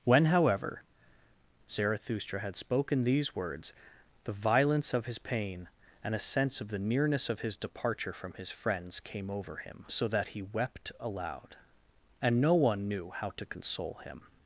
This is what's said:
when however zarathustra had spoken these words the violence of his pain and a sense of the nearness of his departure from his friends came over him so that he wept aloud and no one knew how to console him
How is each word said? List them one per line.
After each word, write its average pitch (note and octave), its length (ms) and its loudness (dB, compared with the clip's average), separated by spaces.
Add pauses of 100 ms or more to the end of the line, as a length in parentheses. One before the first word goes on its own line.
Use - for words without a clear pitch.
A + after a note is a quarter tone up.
when C3+ 220 8
however D#3 580 4 (840)
zarathustra G#2 720 -2
had G2+ 160 -4
spoken C3 460 0
these C#3 320 2
words D#2+ 380 -4 (520)
the G#2+ 60 -4
violence B2+ 640 4
of B2 120 0
his A#2+ 140 -6
pain G2+ 500 -6 (340)
and A2 120 0
a G#2+ 40 -2
sense C3+ 400 2
of G#2+ 100 -4
the G#2+ 100 -2
nearness C3+ 500 2
of A2 120 -2
his A2 160 -4
departure - 560 -4
from - 200 -10
his - 180 -10
friends F2+ 480 -2
came G2 300 -8
over G2 280 -6
him - 300 -12
so - 200 0
that G#2 220 0
he G#2+ 120 -8
wept G#2+ 580 -6
aloud F2+ 560 -8 (680)
and A#2+ 200 4
no D#3 140 6
one G#2+ 320 4
knew F#2+ 280 -4
how G2+ 220 -4
to G2+ 80 -8
console - 580 -4
him - 180 -12 (240)